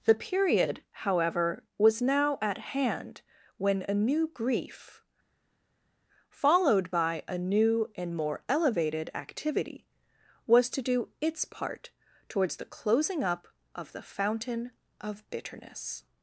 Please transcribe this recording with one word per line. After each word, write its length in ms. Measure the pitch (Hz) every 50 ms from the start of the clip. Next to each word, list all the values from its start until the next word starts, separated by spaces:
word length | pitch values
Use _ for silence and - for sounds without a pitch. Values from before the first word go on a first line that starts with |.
| _
The 100 | - 220
period, 680 | 220 - - 359 381 392 370 254 185 170 151 - - _ _
however, 720 | _ - - 202 185 175 165 170 - 175 170 170 165 - _ _ _
was 240 | - 208 220 220 220
now 380 | 247 254 277 285 285 294 285 -
at 160 | 220 208 196
hand 640 | 214 214 - - 269 277 233 165 - - - - - _ _ _ _ _ _ _
when 280 | _ 190 196 196 190 185 -
a 60 | 202
new 340 | 202 208 240 285 320 330 320
grief, 760 | _ - 226 254 254 185 - - - - - - - - _ _ _ _ _ _ _ _ _ _ _ _ _ _ _ _ _ _ _ _ _ _ _ _ _ _
followed 640 | _ - - 277 330 370 381 311 220 196 180 170
by 340 | - 175 165 165 165 160 -
a 100 | - 185
new 540 | 180 180 185 196 214 220 226 226 226 214 220 _
and 200 | - 180 175 170
more 280 | 165 156 151 147 - _
elevated 600 | - 254 320 339 285 214 185 160 156 151 156 160 - -
activity, 720 | 147 143 - - - - 311 269 - - - - - _ _ _ _ _ _ _ _ _ _ _ _ _
was 240 | - 226 240 240 -
to 120 | - 269
do 280 | 240 262 247 247 - - _ _
its 260 | 302 320 320 - -
part 440 | - - - 147 - - - - - _ _ _ _ _ _ _ _
towards 280 | - 202 190 175 -
the 100 | - -
closing 580 | _ - - - 208 220 277 311 - 381 320 220
up 240 | 180 175 - _ - _ _ _ _ _
of 180 | - 160 -
the 100 | - -
fountain 680 | - - - - 196 208 226 220 - 254 233 233 240 247 _ _ _ _ _ _
of 280 | - 214 208 208 _ _
bitterness. 760 | - 117 - - - - - - - - - - - - _ _ _ _